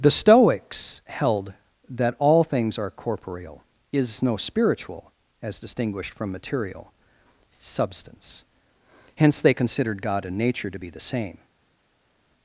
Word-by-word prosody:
The 145 - +8
Stoics 220 - +5
held 100 -3 -2 0.3
that 120 -2 -1
all 155 +3 +6
things 125 -9 -1
are 105 -2 -4
corporeal; 90 -1 -9 0.3
is 130 -5 -1
no 120 -4 +1
spiritual, - - -2 0.3
as - - -7
distinguished 105 -6 -5
from 105 -3 -7
material, 95 - -7 0.7
substance. - - -5 0.7
Hence 150 -2 +5
they - - +7
considered 120 -4 -1
God 100 -2 -3
and 95 +1 -7
nature 115 -3 -1
to 95 - -11
be 90 -2 -13
the - - -16
same. - - -5
115 Hz, 125 wpm, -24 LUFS, 100-135 Hz, 0.7 s, The